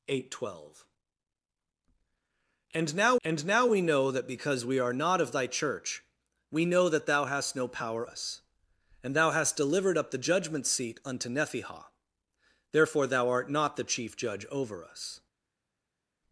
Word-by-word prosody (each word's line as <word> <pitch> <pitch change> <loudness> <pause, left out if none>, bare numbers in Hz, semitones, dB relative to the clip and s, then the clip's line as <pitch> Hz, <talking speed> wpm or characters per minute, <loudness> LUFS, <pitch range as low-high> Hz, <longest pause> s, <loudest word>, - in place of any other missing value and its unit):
Eight 130 -1 -4
twelve 75 0 -11 1.9
And 160 -1 -1
now 230 +5 +6
And 160 -1 -2
now 230 +5 +5
we 215 -5 +4
know 140 -5 +3
that 130 - -3
because 130 0 -3
we 130 +1 0
are 125 0 0
not 170 +6 +2
of - - -2
thy 125 - 0
church - - -3 0.5
we 160 +3 +1
know 180 0 +4
that 155 -2 0
thou 145 -1 +3
hast 140 +1 -2
no 125 -1 -2
power 120 -1 -6
us; - - -7 0.6
and 130 +4 -6
thou 160 0 +6
hast 155 -3 +2
delivered 180 +4 +2
up 150 - -2
the 135 - -3
judgment 155 -1 0
seat 120 -3 0
unto 130 -2 -6
Nephihah; 145 +5 -4 0.9
therefore 155 -2 +4
thou 125 -1 +2
art 125 +2 0
not 145 0 +1
the - - -4
chief 115 -4 -3
judge 100 +2 -5
over 135 -6 -7
us. - - -11
140 Hz, 160 wpm, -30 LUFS, 125-160 Hz, 1.9 s, now